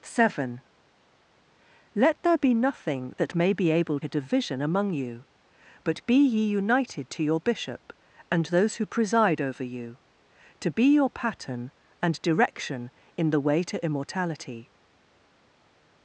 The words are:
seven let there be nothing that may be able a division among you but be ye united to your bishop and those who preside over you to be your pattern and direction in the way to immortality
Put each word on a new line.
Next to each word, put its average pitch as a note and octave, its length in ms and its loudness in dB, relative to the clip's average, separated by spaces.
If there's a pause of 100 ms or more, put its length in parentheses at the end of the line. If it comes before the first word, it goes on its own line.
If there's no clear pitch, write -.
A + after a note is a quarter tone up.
seven C3 600 -2 (1300)
let C#4 300 2
there E4+ 160 4
be B3+ 160 4
nothing D#3+ 640 -2
that - 180 -4
may F3 180 2
be F3+ 160 2
able D#3+ 340 2
a D3+ 60 -6
division D3 520 -2
among F#3+ 320 0
you B2+ 300 -6 (640)
but E3 200 -2
be B3 120 4
ye A3 320 4
united G#3 600 -2
to - 120 -4
your D#3 160 0
bishop - 540 -6 (360)
and E3+ 180 0
those F3+ 280 2
who - 180 -6
preside G#3 480 2
over C3+ 220 -4
you A#2+ 360 -10 (600)
to - 100 -2
be B3+ 240 4
your C#4+ 160 4
pattern B2+ 640 -6 (300)
and E3+ 200 0
direction D#3 680 0 (260)
in D#3+ 140 2
the D3 80 2
way D3 240 2
to F#3 220 -6
immortality C#3+ 840 -6 (1400)